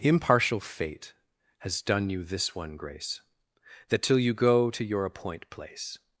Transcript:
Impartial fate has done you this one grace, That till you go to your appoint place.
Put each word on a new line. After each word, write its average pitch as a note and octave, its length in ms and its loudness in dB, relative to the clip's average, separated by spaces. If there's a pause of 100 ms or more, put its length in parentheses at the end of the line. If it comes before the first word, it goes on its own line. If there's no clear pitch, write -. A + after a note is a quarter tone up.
Impartial B2+ 560 4
fate - 540 -8 (460)
has - 240 -6
done G2+ 260 0
you F#2 140 -4
this F#2+ 320 -4
one D#2+ 200 -8
grace, D2 460 -12 (680)
That A2 120 0
till C3+ 160 4
you B2 160 2
go A#2+ 380 4
to A#2 120 -6
your G#2 220 -2
appoint F2+ 460 -8
place. - 480 -14 (200)